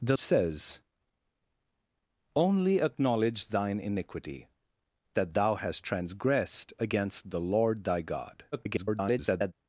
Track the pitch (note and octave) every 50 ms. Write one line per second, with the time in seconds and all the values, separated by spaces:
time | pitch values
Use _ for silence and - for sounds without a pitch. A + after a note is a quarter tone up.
0 | A#2+ A#2 C3+ C3 - - F3+ B2 F#2 E2 D#2 D#2 - - - - _ _ _ _
1 | _ _ _ _ _ _ _ _ _ _ _ _ _ _ _ _ _ _ _ _
2 | _ _ _ _ _ _ _ D3 E3+ F#3+ G3 F#3+ F3+ F#3+ G3 F#3 D3 D3 - -
3 | C3+ C3 A#2 A2 A2 A#2 A2+ G#2 - - - G2+ G2+ G2+ G2 G#2 - G#2 G2+ F#2+
4 | F2 - - - - D#2 C#2 C2 - _ _ _ _ _ _ _ _ _ _ _
5 | _ _ _ G#2+ G2 E2+ D#2+ G2+ G2+ A2 G#2+ F#2 G2 F2+ E2 - - - G#2 F2+
6 | F2 E2+ F#2+ G2+ A#2 C3 C#3 B2+ F#2 - - - - - - - A#2 G#2+ A#2 G#2
7 | G2+ G2 - - - F#2+ F2 F2 F2 F2+ G2+ A2 A2+ A2+ A2+ G#2+ F#2 F#2+ F2+ F2
8 | D#2+ D#2+ D#2 C#2 A#1 - - - - _ - C3+ _ A2+ G#2 G#2+ F#2+ G#2 G#2+ G#2+
9 | G2 G2+ B2 B2 A#2+ A2 G2 E2+ G2+ F#2 - _ _